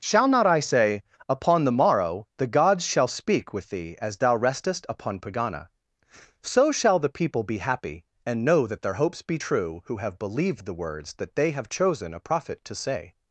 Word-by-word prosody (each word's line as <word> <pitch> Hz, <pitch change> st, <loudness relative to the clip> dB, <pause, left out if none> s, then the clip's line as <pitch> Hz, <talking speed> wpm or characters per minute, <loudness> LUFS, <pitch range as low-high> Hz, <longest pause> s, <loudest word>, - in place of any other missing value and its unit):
Shall 220 Hz, +5 st, +5 dB
not 250 Hz, -6 st, +6 dB
I 165 Hz, -4 st, +5 dB
say: 105 Hz, -8 st, +3 dB, 0.3 s
"Upon 160 Hz, +5 st, +3 dB
The 130 Hz, -, +3 dB
Morrow 110 Hz, -3 st, +3 dB
the 135 Hz, -, -1 dB
gods 175 Hz, -, +4 dB
shall 155 Hz, -6 st, +3 dB
speak 125 Hz, -, -2 dB
with -, -, -7 dB
thee 85 Hz, 0 st, -8 dB
as 105 Hz, -2 st, -5 dB
thou 125 Hz, +1 st, +4 dB
restest 130 Hz, +10 st, -1 dB
upon -, -, -6 dB
Pegana?" -, -, -5 dB, 0.7 s
So 270 Hz, +4 st, +4 dB
shall 220 Hz, -, +4 dB
the 145 Hz, -, +1 dB
people 140 Hz, -6 st, -2 dB
be 110 Hz, +1 st, -4 dB
happy, 95 Hz, -6 st, -4 dB, 0.2 s
and 120 Hz, -1 st, -2 dB
know 165 Hz, -4 st, +5 dB
that 110 Hz, -2 st, -8 dB
their 95 Hz, -, -2 dB
hopes 150 Hz, -, -1 dB
be 165 Hz, -2 st, -3 dB
true 85 Hz, -, -3 dB
who 120 Hz, -, -5 dB
have 95 Hz, -2 st, -7 dB
believed 110 Hz, -, -3 dB
the -, -, -7 dB
words 80 Hz, -1 st, -8 dB
that -, -, -9 dB
they 150 Hz, +3 st, +2 dB
have 135 Hz, -2 st, -8 dB
chosen 165 Hz, -, 0 dB
a 85 Hz, -, -12 dB
prophet -, -, -4 dB
to -, -, -11 dB
say. -, -, -5 dB
130 Hz, 200 wpm, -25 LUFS, 105-170 Hz, 0.7 s, not